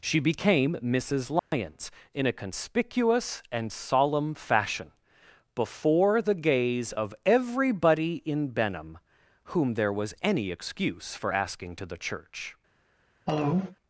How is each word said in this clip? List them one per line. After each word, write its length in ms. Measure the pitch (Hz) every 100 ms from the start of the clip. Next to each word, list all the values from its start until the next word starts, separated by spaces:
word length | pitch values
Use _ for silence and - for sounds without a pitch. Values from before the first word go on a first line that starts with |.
She 180 | - 165
became 580 | 143 165 208 165 135 175
Missus 480 | 120 127 - 139 127
Lyons 600 | 160 _ 143 85 - - - -
in 120 | 143
a 80 | 131
conspicuous 1080 | - 98 - - 226 240 247 233 240 - - _
and 180 | 117 113
solemn 640 | - - 131 147 147 151
fashion 580 | 151 - 113 101 - 76 _ _ _ - _ _
before 680 | - 110 - 156 160 202 220
the 140 | 214
gaze 580 | 185 156 131 123 123 113
of 200 | 107 107 -
everybody 960 | 180 240 247 247 269 196 165 156 165 170
in 240 | - 147 143
Benham 500 | 120 107 87 78 80 _ _ _ _ -
whom 180 | 92 131
there 180 | 113 104
was 240 | 101 107 -
any 300 | 196 170 98
excuse 640 | 85 - - 180 87 -
for 180 | - 104
asking 460 | 95 95 - 90 85
to 80 |
the 120 | 90 85
church. 600 | - 76 76 - - - _ _ _ _ _ _ - 151 147 180 190 -